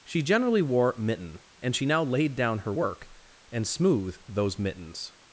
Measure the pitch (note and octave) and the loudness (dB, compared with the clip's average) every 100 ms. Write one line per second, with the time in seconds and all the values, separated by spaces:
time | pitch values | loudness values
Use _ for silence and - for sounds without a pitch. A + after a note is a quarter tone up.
0 | - E3+ D3 G#3+ B3 A3 D3+ B2 B2 A#2 | -2 -2 2 2 4 2 4 4 4 2
1 | A2 G2 F2 D#2 - - B2+ B2 C#3 D#3 | -2 -2 -6 -14 -20 -6 -4 -2 0 2
2 | D3 B2+ D3+ B2+ A#2 A2 G#2+ G2+ G2+ - | 2 0 0 0 0 0 -2 -2 -2 -4
3 | - - - - - A#2 A2 - F#3 B2+ | -16 -20 -20 -20 -8 -4 -4 2 2 2
4 | F#2 - - G2+ G2+ F#2 G2 F#2 E2 E2+ | 0 -8 -6 -2 0 0 -4 -6 -14 -14
5 | - - - | -14 -16 -20